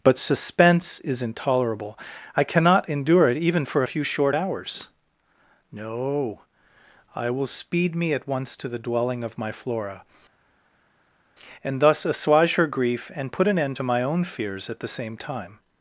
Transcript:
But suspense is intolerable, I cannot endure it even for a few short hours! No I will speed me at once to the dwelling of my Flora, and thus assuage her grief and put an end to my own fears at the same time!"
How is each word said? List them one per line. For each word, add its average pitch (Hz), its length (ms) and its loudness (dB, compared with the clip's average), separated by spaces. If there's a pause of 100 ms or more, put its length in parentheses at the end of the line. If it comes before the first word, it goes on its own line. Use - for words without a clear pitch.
But 131 140 8
suspense - 840 2
is 127 200 -4
intolerable, 113 760 -2 (380)
I 143 80 2
cannot 175 460 4
endure 147 400 4
it 123 80 0
even 170 280 0
for 135 180 0
a 127 60 2
few 151 160 -4
short 143 340 0
hours! 151 560 -4 (840)
No 117 720 -4 (720)
I 120 160 -2
will 135 160 -2
speed 170 500 -2
me 170 160 0
at 135 160 -2
once 131 300 -4
to 139 100 -8
the 120 100 -6
dwelling 120 460 -2
of 110 140 -8
my 110 140 -4
Flora, 104 500 -6 (1600)
and 135 160 -4
thus 147 280 4
assuage 156 480 4
her 165 120 4
grief 123 480 -2
and 135 180 -6
put 185 140 0
an 196 120 2
end 139 180 -2
to 127 80 -6
my 123 220 0
own 160 180 0
fears 104 480 -6
at 113 80 -8
the 120 100 -6
same 113 280 -6
time!" 104 420 -10 (220)